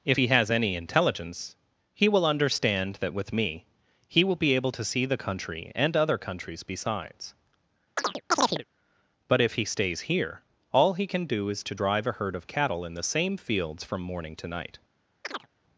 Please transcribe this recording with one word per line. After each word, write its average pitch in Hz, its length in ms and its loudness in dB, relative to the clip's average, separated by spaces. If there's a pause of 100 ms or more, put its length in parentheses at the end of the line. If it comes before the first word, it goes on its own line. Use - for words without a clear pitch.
If 131 140 4
he 123 140 6
has 117 240 4
any 113 240 2
intelligence 87 800 0 (380)
he 208 140 4
will 190 200 4
understand 113 720 0
that 90 160 -4
with 98 180 -4
me 95 320 -2 (420)
he 165 160 6
will 190 120 2
be 147 180 2
able 127 180 2
to 117 120 -6
see 127 220 0
the 131 120 0
country 85 580 -6
and 160 220 2
other 151 200 2
countries - 460 -10
besides; - 720 -6 (2000)
but 127 100 6
if 117 140 4
he 113 100 0
stays 95 480 -2
here 104 300 -2 (320)
all 156 180 6
he 185 160 -4
can 180 180 -2
do 104 220 0
is 101 160 -4
to 104 120 -8
drive 104 340 0
a 117 60 0
herd 98 220 -4
of 90 120 -8
cattle 95 400 -2
in 85 80 -8
the 85 80 -6
same 185 340 -2
fields 85 480 -4
from 98 160 -4
morning 87 360 -6
to - 100 -10
night. 85 320 -8 (1000)